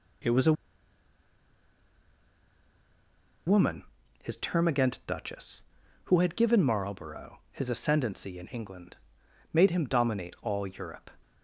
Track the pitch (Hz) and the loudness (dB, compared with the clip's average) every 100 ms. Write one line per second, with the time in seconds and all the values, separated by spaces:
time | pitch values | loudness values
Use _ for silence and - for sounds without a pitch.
0 | _ _ 131 123 143 156 _ _ _ _ | _ _ 0 4 4 2 _ _ _ _
1 | _ _ _ _ _ _ _ _ _ _ | _ _ _ _ _ _ _ _ _ _
2 | _ _ _ _ _ _ _ _ _ _ | _ _ _ _ _ _ _ _ _ _
3 | _ _ _ _ - 208 123 80 - _ | _ _ _ _ 2 4 4 0 -14 _
4 | _ _ - - - 170 170 143 131 - | _ _ -8 -6 -2 2 2 2 0 -2
5 | - 85 - - - - - _ - _ | -6 -6 -8 -6 -4 -4 -8 _ -20 _
6 | - 170 175 - 226 226 139 107 98 101 | 0 2 2 0 2 4 2 0 -2 -6
7 | 80 76 69 - _ - 127 120 - 151 | -10 -12 -14 -20 _ -6 -2 0 0 0
8 | 123 95 101 87 90 120 104 92 87 - | 0 -4 -8 -8 -10 -8 -8 -12 -16 -20
9 | _ _ _ _ _ 160 190 175 139 127 | _ _ _ _ _ 2 4 2 0 2
10 | 120 104 87 - 113 101 101 - 87 80 | 2 -2 -6 -6 -4 -2 -4 -6 -10 -10
11 | - - _ _ | -18 -20 _ _